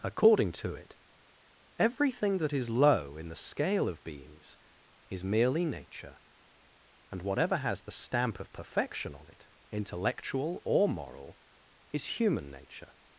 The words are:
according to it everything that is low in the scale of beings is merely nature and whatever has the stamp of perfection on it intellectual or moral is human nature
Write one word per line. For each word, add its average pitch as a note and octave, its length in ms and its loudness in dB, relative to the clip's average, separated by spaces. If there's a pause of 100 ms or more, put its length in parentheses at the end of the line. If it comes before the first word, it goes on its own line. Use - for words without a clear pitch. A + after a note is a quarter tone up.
according A#2+ 500 6
to F2+ 200 -4
it - 240 -12 (800)
everything A3 600 2
that D3+ 160 0
is B2 160 0
low A2 480 4
in E2 100 -8
the D#2+ 80 -6
scale F3 500 0
of F2 160 -4
beings D2 540 -12 (540)
is F2+ 120 -4
merely B2 440 2
nature D#2+ 520 -8 (920)
and F#2 120 -6
whatever C3+ 360 0
has B2+ 240 -2
the - 100 -12
stamp - 480 -2
of - 140 -10
perfection - 600 -4
on - 140 -16
it - 200 -20 (220)
intellectual G#2+ 920 -2
or D#3 240 4
moral C#2 480 -6 (560)
is - 260 -6
human A2+ 320 0
nature - 420 -16 (280)